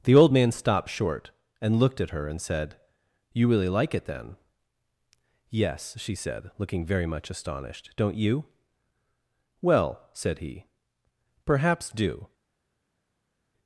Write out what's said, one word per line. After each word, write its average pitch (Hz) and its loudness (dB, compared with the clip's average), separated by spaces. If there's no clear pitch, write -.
The 127 6
old 147 10
man 127 6
stopped 104 -2
short, 80 -4
and 113 2
looked 127 2
at 87 -2
her 73 -6
and 78 -8
said: 76 -6
"You 120 4
really 104 2
like 110 -2
it - -6
then?" 65 -12
"Yes," 101 -4
she 110 -8
said, - -8
looking 90 -4
very 90 0
much 78 -8
astonished, - -12
"Don't 104 0
you?" 110 0
"Well," 107 2
said 85 -4
he, 73 -12
"perhaps 160 0
do. 104 -4